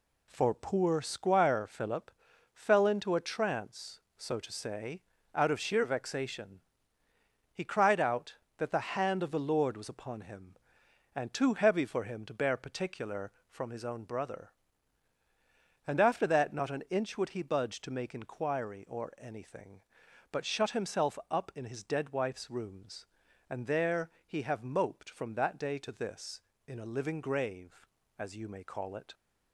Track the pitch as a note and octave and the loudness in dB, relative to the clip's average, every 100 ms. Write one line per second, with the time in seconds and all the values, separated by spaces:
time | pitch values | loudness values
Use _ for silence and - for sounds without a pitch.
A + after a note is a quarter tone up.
0 | _ _ _ - B2 A2+ - F#3+ F3+ D#3+ | _ _ _ 2 2 2 0 2 4 2
1 | - - F#3 F#3+ E3 A#2 G#2 - A2 C3 | -2 -4 4 6 6 4 0 -4 -2 -2
2 | - _ _ _ _ - - G#3 G3+ G#3 | -6 _ _ _ _ -10 6 8 8 4
3 | G3 E3+ - - G#3 B2 G2+ - - - | 2 0 0 -2 0 0 -4 -14 -16 -16
4 | _ _ - A#2 - - A#2 G#2 A2+ F3+ | _ _ -6 -6 -6 -8 -6 -6 -6 -10
5 | _ _ _ - D3+ D3 - G#3+ A3 C3 | _ _ _ 2 2 2 0 0 2 0
6 | - C3+ C3 - G2+ F#2+ _ _ _ _ | -2 -6 -4 -8 -12 -16 _ _ _ _
7 | _ _ _ _ _ - D#3+ G#3+ G3+ G3+ | _ _ _ _ _ -10 -2 6 6 6
8 | C3 A#2+ - - _ - D3+ D#3 - - | 4 2 -4 -20 _ -6 0 0 0 0
9 | F#3+ F#3+ E3+ D#3 C#3 D#3 C#3 G#2+ G#2+ - | 2 2 0 0 2 4 4 0 -10 -10
10 | C3+ A2+ F2 G2 F#2 - _ _ _ _ | -10 -10 -10 -14 -14 -20 _ _ _ _
11 | _ C#3 A#2+ - C4+ G3+ G#3+ F3 C3+ B2+ | _ -6 -4 2 2 8 6 6 0 -2
12 | A2 A2+ G#2+ A2 C#3 B2 - - F#3 - | -4 -8 -10 0 0 0 -4 -6 -6 -4
13 | G#2+ G2+ G2 _ _ - B2 A#2 A#2+ A#2 | -6 -4 -6 _ _ -8 -8 -4 -6 -6
14 | G#2+ B2 C#3 A2+ G#2+ _ _ _ _ _ | -4 -4 -2 -6 -12 _ _ _ _ _
15 | _ _ _ _ _ _ _ _ - D3 | _ _ _ _ _ _ _ _ -2 6
16 | A3 A#3+ F3+ D#3 D3 C#3+ C3+ C#3 - G3 | 6 6 4 6 4 0 -2 -4 -2 -2
17 | A3 - F#3 F#3 D#3+ D3 A#2+ - - B2+ | -2 -2 -2 -2 0 0 0 -4 -6 -6
18 | B2 B2+ A2 - D#3 C#3 A2 G2+ - A#2+ | -6 -8 -12 -6 -2 -2 -4 -8 -8 -6
19 | A2+ - A#2+ A2 - - G2+ G2 _ _ | -6 -10 -14 -12 -14 -16 -16 -20 _ _
20 | - - _ C#3+ - - G#3+ A3+ F#3+ F#3+ | -20 -20 _ -4 -2 2 2 2 -2 2
21 | D3 - - E3 - D3+ B2 A#2 G2+ D3 | 2 0 -2 -2 -2 -12 -10 -10 -2 -2
22 | C#3+ C#3 C3 B2+ - A#2+ G#2+ F#2+ G#2 - | 0 -2 -2 -2 -6 -6 -6 -10 -16 -18
23 | - _ _ _ _ B2+ A#2 D3+ E3+ E3+ | -18 _ _ _ _ -8 0 2 2 0
24 | E3 _ _ D#3+ B2 B2+ B2+ D#3 D3+ - | -2 _ _ -4 -2 -2 0 0 0 -2
25 | - - A#2+ A2 C#3 - C#3+ C#3+ - G#2 | -18 -8 -6 0 0 0 -4 -4 -6 -6
26 | A2 - - - _ _ - A#2+ A2 B2 | -6 -6 -12 -12 _ _ -14 -10 -4 -2
27 | C#3 D#3+ C3+ C#3 A#2+ F#2 F2+ - _ _ | -2 -4 -2 0 0 -4 -16 -20 _ _
28 | _ - G2+ G#2 G#2+ G2 F#2 G#2 F#2+ G2 | _ -10 -10 -8 -8 -8 -8 -8 -6 -8
29 | - - _ _ _ | -12 -20 _ _ _